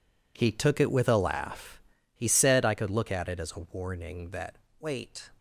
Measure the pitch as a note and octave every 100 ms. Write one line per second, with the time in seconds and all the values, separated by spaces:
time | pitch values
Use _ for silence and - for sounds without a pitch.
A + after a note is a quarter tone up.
0 | _ _ _ - A#2+ - D3 C#3+ C#3 B2+
1 | A#2+ A2 F2+ C#2+ - - - - _ _
2 | _ _ A#2 - C#3 C3 A#2 G#2+ G#2+ G#2
3 | G#2+ F#2 F2 E2+ E2 - F2 F#2 F#2 F2+
4 | E2+ E2+ E2+ F2+ E2+ _ _ _ D#3 C3
5 | - - - _